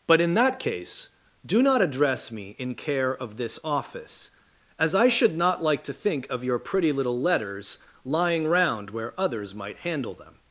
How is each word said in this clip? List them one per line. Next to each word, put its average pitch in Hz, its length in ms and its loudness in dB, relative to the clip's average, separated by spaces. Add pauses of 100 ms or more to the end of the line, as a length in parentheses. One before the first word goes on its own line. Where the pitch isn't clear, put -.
But 165 140 6
in 170 140 2
that 220 240 2
case - 500 -6 (360)
do 185 180 2
not 269 180 4
address 135 500 2
me 104 280 -10
in 127 160 -6
care 131 400 -2
of 110 220 -10
this 117 260 -2
office, - 680 -4 (460)
as 160 160 2
I 208 140 6
should 214 280 6
not 175 280 2
like 151 220 2
to 143 80 -6
think 151 360 -2
of 123 140 -4
your 123 160 0
pretty 175 320 0
little 127 280 0
letters 113 580 0 (260)
lying 160 440 0
round 147 440 0
where 113 280 -6
others 110 360 -4
might 104 220 -10
handle 143 360 -6
them. 80 220 -18 (160)